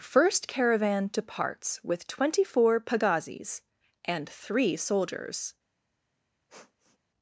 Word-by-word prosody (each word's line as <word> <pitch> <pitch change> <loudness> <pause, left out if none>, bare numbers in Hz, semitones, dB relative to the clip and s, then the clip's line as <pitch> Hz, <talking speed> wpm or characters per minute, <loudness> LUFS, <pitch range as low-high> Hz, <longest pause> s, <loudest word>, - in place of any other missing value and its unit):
First 365 +9 +4
caravan 215 -5 +2
departs 220 - -3
with 175 0 -4
twenty 310 +8 +2
four 230 -9 +4
pagazis 215 - -1 0.4
and 170 -4 -3
three 240 +11 0
soldiers. 195 -4 -3
220 Hz, 85 wpm, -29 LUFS, 195-255 Hz, 0.4 s, First